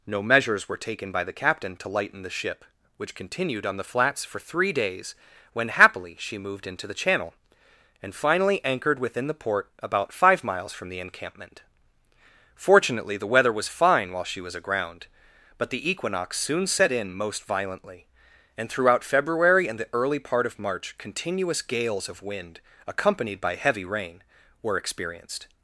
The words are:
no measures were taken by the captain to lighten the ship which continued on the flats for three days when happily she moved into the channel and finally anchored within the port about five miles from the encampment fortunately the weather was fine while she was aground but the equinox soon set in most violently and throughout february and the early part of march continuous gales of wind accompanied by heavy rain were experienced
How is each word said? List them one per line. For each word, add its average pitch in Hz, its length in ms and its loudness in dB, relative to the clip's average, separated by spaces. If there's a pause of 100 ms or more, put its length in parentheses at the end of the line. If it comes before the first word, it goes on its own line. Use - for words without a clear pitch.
no 101 160 -2
measures 117 440 4
were 92 100 -4
taken 101 340 -8
by 92 120 0
the 90 100 -6
captain 131 440 -2
to - 120 -10
lighten 101 340 -4
the 92 60 -10
ship - 360 -6 (320)
which - 180 -10
continued 107 500 -6
on 98 120 -2
the 98 60 -6
flats 127 420 2
for - 140 -10
three 180 340 -2
days 95 420 -2 (380)
when 117 160 -2
happily 98 500 6
she - 200 -8
moved 98 280 -8
into 95 220 -10
the 98 60 -8
channel 120 400 -2 (680)
and 98 120 -12
finally 185 500 2
anchored 131 360 0
within 123 280 -4
the 151 60 -4
port 104 360 -2 (120)
about 101 300 -2
five 185 300 4
miles 95 300 -6
from - 160 -12
the 90 120 -10
encampment 90 600 -14 (920)
fortunately 117 640 4
the 101 80 -4
weather 123 260 6
was 107 160 -2
fine 139 440 4
while 90 120 -6
she - 160 -8
was 90 160 -10
aground 87 500 -4 (520)
but 117 120 -2
the 143 200 -4
equinox 104 480 -4
soon 175 280 -2
set 185 260 4
in 104 220 -2
most 101 300 -4
violently 95 640 -6 (500)
and 113 140 -8
throughout 123 340 4
february 165 640 4
and 113 100 -6
the 113 140 -6
early 139 280 0
part 123 260 0
of 110 140 -6
march 98 360 -6
continuous 175 680 -4
gales 117 460 -2
of 92 140 -14
wind 95 380 -10 (260)
accompanied 113 540 2
by 90 160 0
heavy 107 280 2
rain 90 380 -6 (400)
were 101 160 0
experienced - 680 -8 (160)